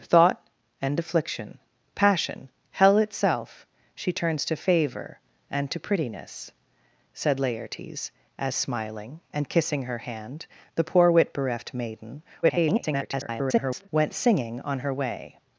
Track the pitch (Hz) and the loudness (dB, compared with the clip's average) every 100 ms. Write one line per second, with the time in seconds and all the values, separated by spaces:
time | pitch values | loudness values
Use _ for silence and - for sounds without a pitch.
0 | - 170 175 214 _ _ _ _ 135 143 | 6 6 6 4 _ _ _ _ -2 -2
1 | 165 165 - - 107 - _ _ _ - | 0 0 0 -8 -10 -14 _ _ _ 2
2 | 202 185 - - 131 _ _ - 196 202 | 2 2 -4 -8 -14 _ _ 4 6 6
3 | 214 - 185 123 120 - _ _ _ - | 2 0 0 0 -4 -18 _ _ _ -4
4 | - 170 170 156 - 156 - 170 147 113 | -4 -2 -2 -2 -2 -2 2 2 2 -4
5 | 104 - _ _ _ 139 143 156 - 196 | -12 -16 _ _ _ -4 -4 -6 -2 -2
6 | 127 98 - - - _ _ _ _ _ | -2 -6 -12 -16 -18 _ _ _ _ _
7 | _ - 156 135 131 113 117 - - 151 | _ -4 0 0 0 -2 -8 -10 -10 -10
8 | - _ _ - 135 - - 120 110 107 | -12 _ _ -6 -4 -4 -4 -4 -4 -8
9 | 107 160 _ - 147 170 - 143 127 120 | -12 -16 _ -6 0 0 2 -4 -4 -6
10 | - 113 110 151 - - _ - 160 180 | -8 -10 -10 -12 -14 -20 _ -4 2 4
11 | 175 170 160 - 135 117 - 123 117 107 | 6 6 4 0 -2 -2 -6 -6 -6 -8
12 | 110 139 _ - 165 - 160 196 - 147 | -12 -14 _ 0 0 2 2 2 0 -4
13 | - 139 - 117 135 120 131 127 - 156 | -2 -6 -4 -2 0 2 0 -4 -2 0
14 | 156 - 247 180 117 120 147 135 139 135 | 0 2 2 2 0 -6 -6 -4 -4 -2
15 | 131 98 76 _ _ | -4 -4 -10 _ _